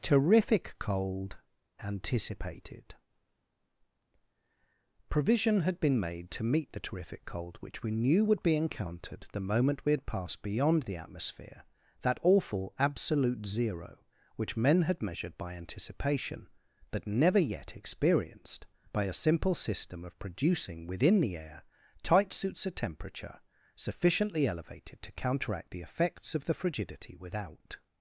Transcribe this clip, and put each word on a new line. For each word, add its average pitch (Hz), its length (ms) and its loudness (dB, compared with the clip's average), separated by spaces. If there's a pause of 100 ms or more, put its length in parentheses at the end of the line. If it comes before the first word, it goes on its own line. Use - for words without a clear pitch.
Terrific 180 760 4
Cold 95 580 -2 (420)
Anticipated. - 1160 -2 (2250)
Provision 208 520 4
had 175 180 0
been 139 200 4
made 87 320 -4
to - 120 0
meet 135 300 0
the 101 60 -8
terrific - 480 -10
cold 87 340 -8
which - 220 -12
we 110 80 -2
knew 131 340 2
would 214 200 2
be 165 120 4
encountered 104 800 -6
the 104 80 -4
moment 120 440 0
we 147 60 2
had 147 160 0
passed 92 340 -4
beyond 139 440 0
the 95 120 -6
atmosphere - 680 -6 (380)
that 127 200 0
awful 175 560 4
absolute 139 680 2
zero 98 600 -2 (320)
which - 200 -4
men 147 260 4
had 160 200 0
measured 90 340 -6
by 90 180 -8
anticipation, - 960 -4 (440)
but - 140 -4
never 151 340 4
yet 107 360 -4
experienced - 880 0 (260)
by 104 120 0
a 95 80 -2
simple 165 400 4
system 92 520 -2
of 87 160 -14
producing 87 680 0
within 117 320 4
the 104 180 0
air 78 280 -14 (400)
tight 196 280 4
suits - 320 2
of - 120 -4
temperature - 640 -6 (340)
sufficiently 175 720 0
elevated 85 560 -8
to - 100 -10
counteract 123 600 -2
the 90 100 -8
effects - 540 -2
of 147 100 -2
the 160 100 0
frigidity 104 640 -6
without. 90 640 -10 (220)